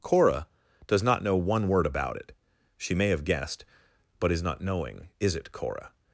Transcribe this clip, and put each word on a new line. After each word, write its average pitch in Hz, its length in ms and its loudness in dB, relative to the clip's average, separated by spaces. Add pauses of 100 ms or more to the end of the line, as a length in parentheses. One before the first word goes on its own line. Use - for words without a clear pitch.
Cora 104 460 4 (400)
does 101 160 2
not 120 200 2
know 98 120 2
one 98 320 0
word 92 180 4
about 69 320 -4
it. - 180 -14 (440)
She - 160 -6
may 101 160 2
have 76 140 0
guessed, 76 420 -4 (520)
but 87 140 0
is 82 100 0
not 87 200 -4
knowing, 82 480 -6 (100)
is 98 160 0
it, - 160 -10
Cora?" 50 400 -8 (220)